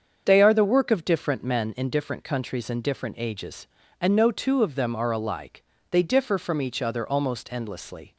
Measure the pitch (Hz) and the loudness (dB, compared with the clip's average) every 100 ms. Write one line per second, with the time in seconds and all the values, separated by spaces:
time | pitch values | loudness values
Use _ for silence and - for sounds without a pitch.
0 | _ _ - 196 208 214 202 262 262 202 | _ _ 4 8 8 6 4 2 2 0
1 | - 165 - 131 127 123 110 - 131 147 | 2 0 0 -2 -2 -2 -2 -4 -2 -2
2 | - 127 - 139 123 127 117 120 120 135 | -4 -10 -4 -6 -4 -6 -4 -4 -4 -4
3 | 120 92 117 104 85 - - _ _ _ | -8 -6 -6 -6 -10 -14 -20 _ _ _
4 | 185 202 226 - - 269 196 135 120 113 | 0 4 2 2 -2 0 0 0 -2 -2
5 | 120 113 110 82 73 - _ _ _ 180 | -2 -2 -4 -6 -10 -20 _ _ _ 0
6 | 175 262 262 190 - 156 131 - 117 113 | 2 0 2 -4 -2 -2 -2 -2 -4 -4
7 | - 143 143 123 - 123 110 90 - 85 | -2 0 0 -4 -8 -8 -8 -10 -12 -16
8 | 78 | -16